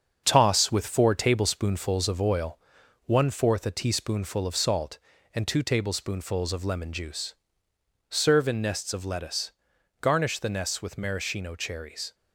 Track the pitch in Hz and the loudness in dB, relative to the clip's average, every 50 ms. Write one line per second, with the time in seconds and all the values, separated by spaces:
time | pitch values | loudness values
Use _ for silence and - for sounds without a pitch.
0 | _ _ _ _ _ - - 139 117 104 95 - - - 113 104 - - - - | _ _ _ _ _ 4 6 8 8 8 6 4 2 2 2 0 0 0 2 4
1 | 120 113 104 - - 127 123 110 107 - - _ 107 101 98 - - - 95 92 | 4 4 4 2 2 2 4 4 2 0 0 _ 0 0 0 0 0 0 0 0
2 | 90 101 92 87 98 107 98 87 82 82 - _ _ _ _ - _ _ _ _ | 0 -2 0 0 2 2 2 0 -2 -4 -8 _ _ _ _ -20 _ _ _ _
3 | _ - 117 131 139 139 - - - 117 113 104 - 107 - - - 123 110 - | _ 2 2 4 4 2 0 2 2 2 2 2 -2 -4 -6 -2 -2 -2 -2 -2
4 | _ - 107 104 95 - - 104 95 92 90 - - 123 104 87 78 - - _ | _ -2 -2 -2 -2 -4 -4 -4 -4 -2 -2 0 0 0 0 0 -2 -6 -12 _
5 | _ _ _ _ _ _ _ 113 110 - - 151 139 - 131 113 104 101 95 - | _ _ _ _ _ _ _ -4 -4 0 0 -2 0 2 0 0 0 -2 -4 -4
6 | - - 98 95 - - 101 92 90 85 92 87 90 98 95 87 82 82 80 85 | -4 -4 -4 -4 -4 -2 -2 -2 0 -2 -4 -2 -2 -2 -2 -2 -6 -8 -8 -8
7 | 85 78 73 - - - - _ _ _ _ _ _ _ _ _ _ _ _ _ | -8 -8 -8 -10 -10 -10 -12 _ _ _ _ _ _ _ _ _ _ _ _ _
8 | _ _ - - - 156 151 151 135 131 120 110 107 107 101 - - - - 95 | _ _ -2 2 4 6 6 6 4 2 0 0 0 -2 -2 -2 -6 -6 -6 -6
9 | 90 95 92 87 82 78 - - - - _ _ _ _ _ _ _ _ _ _ | -4 -4 -4 -4 -6 -6 -6 -6 -6 -8 _ _ _ _ _ _ _ _ _ _
10 | - 131 147 160 160 131 - - - 107 101 95 90 - - - - 98 - - | 0 2 2 2 0 -2 -2 -4 -4 -4 -2 -2 -4 -4 -6 -6 -8 -10 -8 -6
11 | 101 98 98 92 - - - 104 90 85 85 - - - 87 80 80 76 - - | -4 -4 -4 -4 -4 -4 -6 -6 -6 -8 -8 -8 -8 -8 -6 -8 -10 -12 -10 -10
12 | - - _ _ _ _ | -12 -12 _ _ _ _